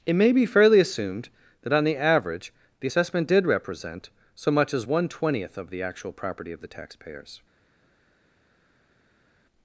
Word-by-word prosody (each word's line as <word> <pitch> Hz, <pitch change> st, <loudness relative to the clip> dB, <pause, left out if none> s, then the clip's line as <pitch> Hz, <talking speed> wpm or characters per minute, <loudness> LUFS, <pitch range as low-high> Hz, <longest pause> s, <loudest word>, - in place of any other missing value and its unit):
It 165 Hz, -, 0 dB
may 215 Hz, +6 st, +5 dB
be 255 Hz, -1 st, +4 dB
fairly 210 Hz, 0 st, +7 dB
assumed 110 Hz, -, -2 dB, 0.3 s
that -, -, -3 dB
on 150 Hz, 0 st, +4 dB
the 155 Hz, -1 st, 0 dB
average 140 Hz, -, 0 dB, 0.3 s
the 135 Hz, -, -5 dB
assessment 175 Hz, +4 st, -1 dB
did 190 Hz, +1 st, +3 dB
represent 90 Hz, -, -5 dB, 0.2 s
so -, -, -2 dB
much 145 Hz, 0 st, +1 dB
as 130 Hz, -6 st, -4 dB
one 165 Hz, +8 st, -1 dB
twentieth 155 Hz, -2 st, -5 dB
of 95 Hz, -3 st, -12 dB
the 90 Hz, 0 st, -9 dB
actual 90 Hz, -1 st, -9 dB
property 85 Hz, -, -10 dB
of 85 Hz, -, -14 dB
the -, -, -16 dB
taxpayers. -, -, -17 dB
150 Hz, 155 wpm, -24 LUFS, 105-175 Hz, 0.3 s, fairly